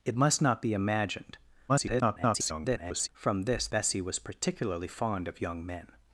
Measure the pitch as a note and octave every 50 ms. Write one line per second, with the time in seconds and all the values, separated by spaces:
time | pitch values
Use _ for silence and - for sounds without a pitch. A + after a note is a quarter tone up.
0 | _ C3 A2+ A#2+ C#3 D3+ - - D#3 C3+ A2+ - - A2+ G#2+ G2+ G2 G#2 G#2+ G#2+
1 | G#2 G2 - F#2 - - - - - - - - - - C3+ C#3 - - - C3+
2 | B2 A2 G2+ - - A#2 G#2 - - - D#2+ D#2 D#2 C3 A#2+ - - F2+ F2+ -
3 | - - _ - - A#2+ G2+ F#2+ F#2+ B2 B2 G#2+ - - G2+ G#2+ G#2 - - G2
4 | F2+ F2+ F2 - - - G#2+ _ - F#3 F3+ - C3 G#2 F2 E2+ F2+ F2+ - -
5 | A#2+ A2 G#2 F#2 F2 G2+ - - G2+ F2 E2+ E2+ E2 F2+ F2+ E2+ E2+ - - -
6 | _ _